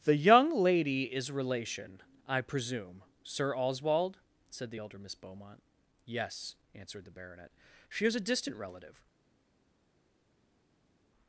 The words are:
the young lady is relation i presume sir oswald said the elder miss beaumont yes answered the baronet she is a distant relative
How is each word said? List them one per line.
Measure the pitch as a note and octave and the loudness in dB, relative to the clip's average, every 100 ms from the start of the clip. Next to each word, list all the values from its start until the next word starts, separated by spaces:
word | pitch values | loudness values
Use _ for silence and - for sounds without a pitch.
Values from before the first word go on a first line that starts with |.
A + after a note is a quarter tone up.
the | - | 4
young | D3 E3 A#3+ D4+ | 6 10 10 8
lady | D4 F3+ F3 D3 C3+ | 4 4 4 2 0
is | B2 C3 B2+ | -2 -4 -4
relation | C#3 C3 B2 A2+ - G2+ F#2+ - - - | -4 -2 -2 -4 -10 -12 -18 -20 -20 -4
i | C3 | -2
presume | - C#3 A#2 B2 F#2 F#2 - _ | -2 -4 -4 -6 -8 -16 -20 _
sir | - - C#3 | -10 -2 -2
oswald | B2+ B2+ C3 D3+ D#3 F#3 G3 _ _ _ | 0 -2 0 2 2 0 -6 _ _ _
said | - A#2+ | -12 -8
the | A2 | -8
elder | G#2+ G2 | -10 -14
miss | G2 - | -14 -14
beaumont | F#2+ F#2+ G2+ G#2 _ _ _ _ - | -14 -16 -16 -20 _ _ _ _ -6
yes | A#2 G#2+ - - - _ G2+ | -4 -4 -6 -12 -16 _ -20
answered | G2 G#2 | -14 -14
the | F2 | -14
baronet | F2+ F2+ F2+ E2+ _ - - _ | -16 -16 -16 -20 _ -20 -20 _
she | - | -2
is | A3 | 0
a | A3+ | 0
distant | F3+ D#3 - A2 | -2 -2 -2 -8
relative | F#2+ F2+ E2+ - _ _ _ _ _ _ _ _ _ _ _ _ _ _ _ _ _ _ _ _ _ _ | -10 -10 -18 -20 _ _ _ _ _ _ _ _ _ _ _ _ _ _ _ _ _ _ _ _ _ _